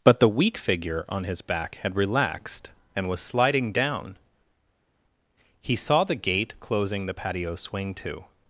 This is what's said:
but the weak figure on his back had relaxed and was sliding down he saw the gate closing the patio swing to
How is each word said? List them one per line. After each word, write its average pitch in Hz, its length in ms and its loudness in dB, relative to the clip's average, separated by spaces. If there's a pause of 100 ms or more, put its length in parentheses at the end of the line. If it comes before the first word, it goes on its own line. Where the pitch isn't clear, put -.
but 120 160 10
the 117 100 8
weak 120 280 2
figure 85 540 -2
on 98 160 -2
his 92 160 -4
back - 420 -6
had 95 140 -2
relaxed 101 720 -2 (240)
and 95 140 -2
was 90 100 -2
sliding 127 540 0
down 123 420 -4 (1500)
he 120 140 0
saw 156 280 2
the 185 120 -2
gate 95 440 -2
closing 101 460 -2
the 92 80 -4
patio 90 460 -6
swing 98 380 -6
to 80 300 -10 (240)